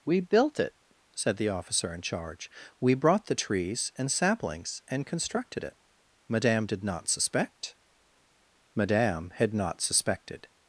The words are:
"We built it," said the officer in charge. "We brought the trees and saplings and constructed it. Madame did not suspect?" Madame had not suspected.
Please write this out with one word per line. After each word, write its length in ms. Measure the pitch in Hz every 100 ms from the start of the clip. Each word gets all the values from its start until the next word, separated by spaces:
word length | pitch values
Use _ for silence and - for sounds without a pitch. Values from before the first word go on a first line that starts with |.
"We 140 | - 185
built 420 | 180 208 294 -
it," 140 | 90 _ _ _ _ -
said 220 | - 101
the 100 | 104
officer 460 | 92 - - 90
in 80 | 85
charge. 480 | - 90 82 78 - - - _
"We 140 | 127
brought 320 | 131 151 202 -
the 80 |
trees 580 | 135 - 101 87 117 - -
and 160 | 135
saplings 720 | - 180 226 90 80 87 - -
and 180 | 131 143
constructed 580 | 170 - - - -
it. 120 | - _ _ _ _ _ -
Madame 380 | 113 117 113 107
did 180 | 98
not 240 | 104 85 -
suspect?" 680 | - - 135 240 _ - - _ _ _ _ _ _ _ _ _ -
Madame 540 | 101 104 117 82 85 -
had 160 | 113
not 280 | 107 90 -
suspected. 680 | - - - 92 - 82 - _